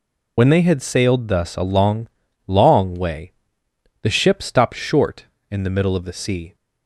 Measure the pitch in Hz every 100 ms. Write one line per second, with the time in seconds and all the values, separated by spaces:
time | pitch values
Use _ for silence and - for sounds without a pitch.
0 | _ _ _ - 127 165 175 147 - 131
1 | 123 127 110 92 82 - 92 98 101 107
2 | 117 _ _ _ - 95 135 127 95 87
3 | 90 76 87 _ _ _ _ _ _ _
4 | - - 185 196 - - 117 - - 151
5 | - - _ _ _ 101 95 95 98 92
6 | 87 - - 92 85 _ _ _